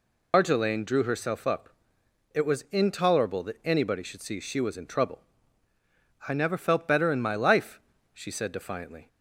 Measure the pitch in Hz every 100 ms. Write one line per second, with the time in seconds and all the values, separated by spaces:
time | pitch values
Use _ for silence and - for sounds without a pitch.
0 | _ _ _ 185 175 127 110 110 104 123
1 | 117 113 123 110 135 101 - _ _ _
2 | _ _ _ 151 151 135 - 196 196 -
3 | 180 165 107 92 90 - 160 160 110 92
4 | 90 - - 101 - 139 117 92 87 -
5 | 123 - _ _ _ _ _ _ _ _
6 | _ _ - 143 160 180 - 165 - 147
7 | 165 135 113 104 139 214 - - _ _
8 | _ - - - 104 90 - 92 87 80
9 | - _